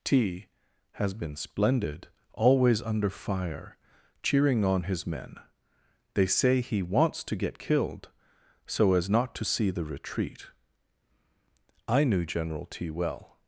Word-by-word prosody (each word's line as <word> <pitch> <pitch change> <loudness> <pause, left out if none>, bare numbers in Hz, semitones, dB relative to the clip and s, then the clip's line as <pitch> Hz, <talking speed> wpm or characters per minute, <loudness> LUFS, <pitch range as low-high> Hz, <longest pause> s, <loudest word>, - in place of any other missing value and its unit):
T. 100 -8 +1 0.5
has 100 -1 -2
been 85 -8 -7
splendid; 105 - -1 0.3
always 125 -1 +5
under 110 -3 -1
fire, 95 -4 -6 0.5
cheering 140 -7 +3
on 95 -2 +2
his 90 -2 -3
men. 85 -3 -7 0.8
They 95 -1 +4
say 125 +6 +4
he 120 -5 -1
wants 125 - +1
to - - -4
get - - -4
killed - - -1 0.6
so 100 -4 +3
as 90 +2 +1
not 115 +3 +2
to - - -4
see 105 -4 +1
the 90 -2 -3
retreat..." 75 -3 -6 1.4
I 135 +6 +4
knew 95 - +1
General 80 -1 -4
T 85 - -7
well. 85 +1 -5
100 Hz, 135 wpm, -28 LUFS, 90-120 Hz, 1.4 s, always